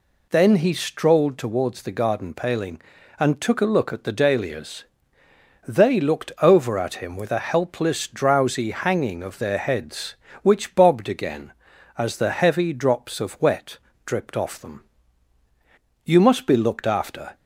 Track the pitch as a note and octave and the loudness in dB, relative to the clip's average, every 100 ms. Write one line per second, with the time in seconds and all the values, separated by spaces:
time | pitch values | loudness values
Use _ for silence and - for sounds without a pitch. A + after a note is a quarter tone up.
0 | _ _ _ D#3+ G3 G3+ F3+ D#3+ - - | _ _ _ 4 4 4 2 -2 -8 0
1 | D#3 D#3+ D3 C3 A#2+ A#2 C3 - - F#2+ | 4 4 2 -4 -4 -2 -4 -6 -10 -2
2 | A2+ G#2+ F2+ - B2 A#2 F#2+ E2+ - _ | -2 -2 -6 -6 -4 -4 -6 -12 -20 _
3 | - - D3+ D3 - A#3 G#3+ G3+ - - | -20 -2 0 0 -2 0 2 0 -2 -6
4 | - G#2 C#3+ C3 F#2 D2+ D#2 - - _ | -8 0 2 2 -4 -10 -14 -18 -20 _
5 | _ _ _ _ _ _ - A#2 A#3 A#3+ | _ _ _ _ _ _ -4 4 4 4
6 | C#3+ D#3 - - D3+ F#3+ B2 G2+ F2 - | 0 -2 -6 2 6 6 4 -4 -6 -8
7 | F2 F2+ G#2+ A2+ - E3+ F3 - E3 C3+ | -12 -10 -6 -6 -2 -4 -4 -4 -4 -4
8 | - A#2 C3+ C#3 C3 - A2 - F#3 F#3 | -8 -2 2 2 2 -2 -6 -4 -2 0
9 | B2 F2 F#2+ - G#2 G2 - B2 D#2 - | -2 -6 -12 -8 -4 -4 -2 -4 -6 -12
10 | - - _ - F#3+ G#3 - - F3+ C3+ | -14 -14 _ -2 2 2 0 6 6 4
11 | G#2+ F2+ F2 D2 C#2 _ _ _ - - | -6 -6 -8 -8 -16 _ _ _ -16 -6
12 | A#2 - G#2 - F3+ E3 F3 C3 C3 A#2+ | -6 -2 -4 2 2 2 -4 -2 0 0
13 | - - G#2 - D#3 F#2+ - - _ _ | -4 -8 -8 0 0 0 -10 -20 _ _
14 | - A#2 - A#2 F2+ - - D2 _ _ | -8 -8 -6 -6 -6 -10 -18 -20 _ _
15 | _ _ _ _ _ _ _ _ _ _ | _ _ _ _ _ _ _ _ _ _
16 | - E3+ A3 B3+ - B2 A2+ A2 A2 G2+ | 2 6 6 4 2 2 2 -2 -2 -2
17 | - - - - | -4 -12 -16 -18